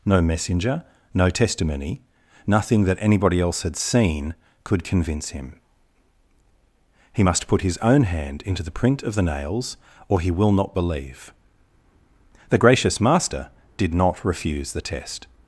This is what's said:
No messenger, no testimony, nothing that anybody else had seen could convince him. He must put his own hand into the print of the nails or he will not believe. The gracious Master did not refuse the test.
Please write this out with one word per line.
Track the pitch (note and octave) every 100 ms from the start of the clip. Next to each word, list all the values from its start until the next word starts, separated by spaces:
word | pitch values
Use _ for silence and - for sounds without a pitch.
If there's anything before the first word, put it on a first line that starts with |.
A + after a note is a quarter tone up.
No | G#2 G2
messenger, | E2 E2 - F2 G#2+ D3+ - _ _
no | F#2 F#2
testimony, | - A#2 - E2 C#2+ C#2+ - _ _ _ _ -
nothing | G#2 - A2
that | F#2 F#2
anybody | G#2+ G#2 F#2+ F2
else | F2 -
had | F2
seen | D#2+ - B2 G2+ D2+ D2 - _ _
could | - G2
convince | - F#2+ E2 D2+ -
him. | D2 C2 - _ _ _ _ _ _ _ _ _ _ _ _ _ _ _
He | -
must | F#2+ E2+ -
put | G2+
his | F#2+ E2+
own | A2 C#3+
hand | G#2 E2 C#2+ C#2+
into | - F2+
the | D#2
print | - A#2+ C#3
of | -
the | G#2
nails | F2 C#2+ C#2+ A2 B2+ - _ - -
or | G2
he | F2+
will | E2+ G#2+
not | G2 G2
believe. | F#2+ F2 D2+ C2+ B1 - _ _ _ _ _ _ _ _ _ _ _ -
The | A2
gracious | A#2 B2+ F#2+ -
Master | A2+ E3+ - C#2 - _ _ -
did | F2+
not | E2+ F#2 E2+
refuse | G2 E2 E2 D2 C#2
the | -
test. | - C#2+ - - - _